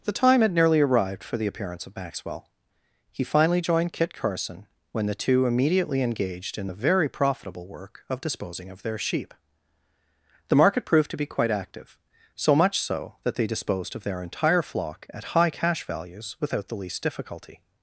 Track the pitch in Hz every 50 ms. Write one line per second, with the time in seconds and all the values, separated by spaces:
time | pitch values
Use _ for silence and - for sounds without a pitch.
0 | _ - 202 - - 254 262 254 220 214 175 170 165 165 160 156 147 131 131 117
1 | 98 95 98 95 - - - 110 107 101 - - 107 90 87 85 - 95 101 98
2 | 92 85 - - - 87 78 82 _ _ _ _ _ _ _ _ _ _ _ _
3 | _ _ _ - 127 - - 151 156 170 175 180 170 - 170 165 170 170 - -
4 | 165 - - - - 107 95 - - - 87 92 104 _ _ _ _ _ - 113
5 | 104 104 104 - - - 127 127 131 123 120 120 131 151 180 190 175 - 143 135
6 | 131 120 113 - 101 92 90 90 92 - - - 98 95 90 101 110 147 185 190
7 | 165 131 - - 139 139 135 - - 95 87 90 87 95 85 78 95 - _ -
8 | _ _ 131 127 - 160 - - - 87 85 - 90 95 92 95 - 113 110 107
9 | - - - 147 92 _ - _ _ _ _ _ _ _ _ _ _ _ _ _
10 | _ _ _ _ _ _ _ _ _ _ 151 139 156 202 - 254 - - - 156
11 | 151 - - 147 147 - - - 120 113 107 101 92 _ - 71 65 _ _ _
12 | _ _ _ _ _ _ _ - - - 143 147 175 196 - - - - 95 78
13 | 76 101 - _ _ 127 - - 113 104 110 - - - 98 95 90 - - 113
14 | - 104 95 90 90 87 - - - 156 175 180 156 - - 107 85 78 78 _
15 | - - - 101 - - - 165 170 170 - - - 170 170 - - - 85 80
16 | 85 87 87 101 113 - - _ 151 - - 107 98 - 117 101 95 90 - -
17 | - 156 - - 123 - - 82 - - 82 _ _ _ _ _